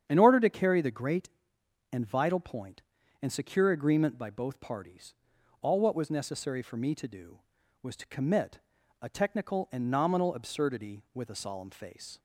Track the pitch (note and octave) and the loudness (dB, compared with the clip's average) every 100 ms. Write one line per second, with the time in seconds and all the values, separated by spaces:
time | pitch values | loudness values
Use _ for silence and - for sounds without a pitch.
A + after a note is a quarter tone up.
0 | - D3+ A3+ B3+ A3 - F#3 F3+ C#3 A2+ | 4 8 8 8 4 2 2 4 2 -2
1 | B2+ F3 - _ _ _ _ _ _ B2+ | -2 -2 -4 _ _ _ _ _ _ -4
2 | A2 B2+ D#3 F3+ - A#2+ G2 - _ _ | -2 0 2 0 -4 -10 -10 -18 _ _
3 | _ _ C3+ - C3+ G3 G3 D#3+ D3 D#3 | _ _ -6 -4 -2 2 2 2 2 4
4 | D#3 B2 A2 G#2 B2+ - - A2 E2+ F#2 | 2 -2 -10 -6 -8 -8 -10 -10 -10 -20
5 | - _ _ _ _ _ C3+ F#3+ A3 E3 | -20 _ _ _ _ _ 0 2 2 2
6 | D3+ D3+ - D3 - C3 A#2 A2+ C3+ D3+ | -2 -2 -4 -6 -4 -6 -6 -4 -4 -4
7 | B2+ G2 E2+ - _ _ _ _ B2+ - | -8 -12 -18 -20 _ _ _ _ -12 -12
8 | - - C#3 G3+ A2+ - _ _ _ _ | -12 -4 2 2 0 -10 _ _ _ _
9 | A#2+ - G3+ A3 - G3 - B2+ B2 C3+ | -14 -2 -2 -2 -4 -6 -4 -4 -2 2
10 | E3 F#3 F3+ A#2+ - - D3 A#2+ G#2 G#2 | 2 2 0 -2 -10 -2 -2 -2 -10 -14
11 | _ B2+ A#2+ G#2 G#2 G2 G2 - F#2 - | _ -10 -10 -8 -8 -8 -10 -14 -18 -16
12 | - - | -18 -18